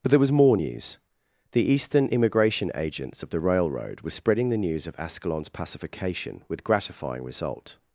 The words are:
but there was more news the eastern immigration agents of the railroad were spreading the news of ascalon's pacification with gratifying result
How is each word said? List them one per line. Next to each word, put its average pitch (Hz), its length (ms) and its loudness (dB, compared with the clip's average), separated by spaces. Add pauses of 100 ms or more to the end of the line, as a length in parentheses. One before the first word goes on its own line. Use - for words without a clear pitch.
but 131 60 0
there 135 100 8
was 135 120 4
more 139 260 6
news 64 420 -4 (540)
the 120 120 2
eastern 139 440 2
immigration 110 680 2
agents 73 500 -6
of 71 100 -10
the 82 100 -2
railroad 80 600 0
were 80 100 -8
spreading 113 380 0
the 117 80 0
news 82 300 -2
of - 120 -12
ascalon's 80 500 -6
pacification - 1000 -8
with - 160 -6
gratifying 67 600 -2
result 64 540 -8 (160)